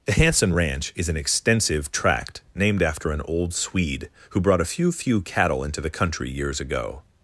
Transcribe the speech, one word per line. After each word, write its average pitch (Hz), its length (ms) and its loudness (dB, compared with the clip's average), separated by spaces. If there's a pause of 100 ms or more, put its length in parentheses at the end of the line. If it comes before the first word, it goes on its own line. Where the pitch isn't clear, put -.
The - 80 0
Hansen 151 420 4
ranch 71 420 0
is 85 140 -4
an 80 80 -2
extensive 78 720 0
tract, - 480 -2 (160)
named 101 260 2
after 78 300 0
an 73 140 -2
old 85 280 0
Swede, 69 560 -2 (200)
who 101 100 0
brought 92 220 4
a 92 100 -2
few 175 220 0
few 113 260 0
cattle 82 420 0
into 73 200 -4
the 76 80 -4
country 76 420 -2
years 69 300 -4
ago. 65 400 -6 (220)